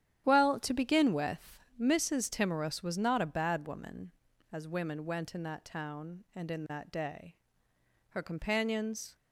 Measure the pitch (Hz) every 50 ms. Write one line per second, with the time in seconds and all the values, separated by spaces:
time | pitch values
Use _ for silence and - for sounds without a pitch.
0 | _ _ _ _ _ 262 269 277 285 285 277 - - - 254 262 254 - 294 320
1 | 302 254 165 143 147 - - - - - - - - _ - 240 233 254 311 330
2 | - - 302 262 214 - - - 208 185 170 156 151 156 - - - 175 165 185
3 | 214 240 254 240 180 151 - 160 156 170 175 156 147 151 - - - - - 185
4 | 185 175 _ _ _ _ _ _ _ _ - 160 156 156 165 180 170 160 151 151
5 | 156 165 170 170 165 - - 180 165 160 156 - _ - - 165 151 151 147 147
6 | 156 165 175 180 - _ _ 180 170 160 165 160 156 - 147 147 - 170 - 165
7 | 156 143 156 - - 170 - _ _ _ _ _ _ _ _ _ _ _ _ _
8 | _ _ _ - 160 - 170 160 - 214 214 220 220 220 220 220 214 220 220 -
9 | - - - _ _ _